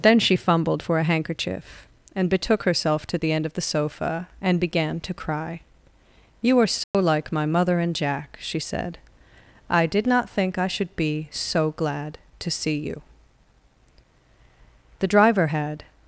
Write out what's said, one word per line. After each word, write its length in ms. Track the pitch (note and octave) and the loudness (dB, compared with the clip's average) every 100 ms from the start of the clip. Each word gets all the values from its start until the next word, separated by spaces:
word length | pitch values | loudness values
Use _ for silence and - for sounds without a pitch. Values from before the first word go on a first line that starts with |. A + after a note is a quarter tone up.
Then 180 | G#3+ A3+ | 6 4
she 160 | - | 4
fumbled 460 | F#3 - E3 D#3+ D#3 | 2 2 2 2 -2
for 200 | - E3 | 0 0
a 60 | |
handkerchief, 800 | D#3+ D#3+ D#3 E3 - F#2 - - - _ - | 2 0 -2 -6 -6 -6 -10 -20 -20 _ -10
and 140 | G3 F3+ | -2 0
betook 360 | F#3 - A3 | 0 0 0
herself 420 | - E3 D#3+ D3+ - | 2 0 0 -2 -2
to 120 | D#3 | -4
the 140 | D#3+ | -2
end 140 | D#3 D#3 | -2 -2
of 80 | |
the 60 | - | -6
sofa 680 | - D#3 D3+ - D3+ E3 F3 - | -4 -2 -2 -4 -6 -4 -8 -4
and 180 | F#3 F3+ | 0 0
began 420 | E3+ E3+ D#3 D#3+ | 0 -2 -2 -4
to 140 | - | -8
cry: 460 | F3 - D3+ D#3+ E3+ _ _ _ _ _ _ _ _ | -10 -6 -6 -6 -12 _ _ _ _ _ _ _ _
"You 180 | A#3 B3+ | 2 4
are 60 | A3 | 4
so 300 | - - G3 | 0 -2 0
like 340 | F3+ D#3 - | 2 0 0
my 140 | D#3+ D3+ | -2 0
mother 340 | E3+ F3+ F3 | 2 2 2
and 140 | E3+ | 0
Jack," 440 | E3 C#3+ C#3+ D3 - | -2 -2 -4 -8 -14
she 200 | - D#3+ | -8 -6
said. 380 | - - F3 E3+ - _ - - - - - | -4 -6 -6 -10 -20 _ -20 -20 -20 -20 -2
"I 160 | F3 E3 | 0 2
did 200 | G3+ G#3+ | 0 2
not 240 | B3 - | 0 0
think 280 | - F#3 F#3 | -2 -2 0
I 100 | F3+ | -4
should 260 | - F3 - | -2 -6 -2
be 320 | D#3 D3+ D#3 | -2 -2 -6
so 400 | - - E3+ D#3 | -10 -2 0 0
glad 460 | - D#3 D3 D3+ D#3 _ - | 0 -4 -4 -8 -12 _ -10
to 100 | E3+ | -8
see 260 | - D#3 D3 | -4 -2 -2
you." 240 | D3+ - - - _ _ _ _ _ _ _ _ _ _ _ _ _ _ - _ _ _ | -4 -10 -14 -20 _ _ _ _ _ _ _ _ _ _ _ _ _ _ -20 _ _ _
The 80 | F#3 | 4
driver 400 | G#3 A3 G3+ D#3 | 6 6 6 2
had 380 | D3+ D3 D3+ - _ | 2 -2 -6 -14 _